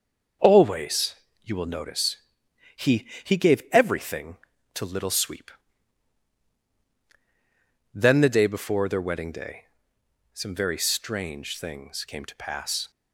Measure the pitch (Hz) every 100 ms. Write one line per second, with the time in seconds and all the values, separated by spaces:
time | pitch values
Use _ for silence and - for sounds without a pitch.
0 | _ _ _ _ 185 202 127 85 76 -
1 | - - _ _ - 95 85 85 76 -
2 | - - _ _ _ _ _ - 143 113
3 | - - - 190 185 139 - 226 226 90
4 | - 76 76 92 _ _ _ - 95 92
5 | 95 - - 76 - - _ _ _ _
6 | _ _ _ _ _ _ _ _ _ _
7 | _ _ _ _ _ _ _ _ _ 107
8 | 120 139 147 117 107 104 - 104 98 98
9 | 90 85 82 80 - - _ _ _ _
10 | _ _ _ - 104 92 95 78 - -
11 | - 107 85 73 - - 87 71 69 -
12 | - 76 71 - - 73 - - - _
13 | _